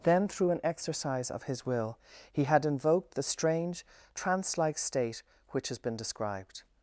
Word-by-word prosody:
Then, 180 +3 +6
through 185 -1 +2
an 170 - 0
exercise 155 -5 -1
of - - -7
his 130 -3 -5
will, 115 -3 -1 0.3
he 145 - +2
had 150 0 +6
invoked 155 +5 +3
the 135 - -1
strange, 165 +4 +1 0.3
trance 185 -1 +1
like 155 -3 +2
state 115 -4 0 0.3
which 135 - -2
has 125 - -6
been 120 -2 -4
described. 105 -4 -5
150 Hz, 165 wpm, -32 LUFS, 125-170 Hz, 0.3 s, Then